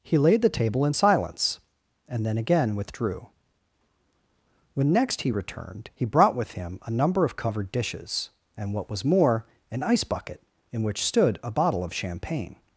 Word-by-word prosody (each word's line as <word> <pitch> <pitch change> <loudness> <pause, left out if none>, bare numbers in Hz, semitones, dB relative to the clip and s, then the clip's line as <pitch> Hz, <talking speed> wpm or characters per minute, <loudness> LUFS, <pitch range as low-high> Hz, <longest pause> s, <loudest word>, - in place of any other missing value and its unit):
He 160 - +2
laid 165 +10 +5
the 225 - +6
table 120 - 0
in 145 - +2
silence, 200 +4 +3 0.5
and 115 -3 -4
then 110 0 -1
again 115 -2 +2
withdrew. 100 -1 -5 1.5
When 140 +3 +2
next 245 +2 +2
he 130 - 0
returned 100 -4 -8
he - - -2
brought - - +6
with - - -4
him 90 +1 -9
a 115 - -7
number 160 +9 +2
of - - -5
covered 105 -4 -4
dishes, 120 -5 -3 0.3
and, 100 -1 -6
what 105 -2 -5
was 105 -3 -5
more, 140 -9 +4 0.3
an 120 - -4
ice 235 -1 +3
bucket, - - -7 0.3
in 115 -2 -3
which 105 -1 -1
stood - - +3
a - - -6
bottle 90 - +1
of 85 - -8
champagne. 85 -2 -6
115 Hz, 175 wpm, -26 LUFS, 105-160 Hz, 1.5 s, the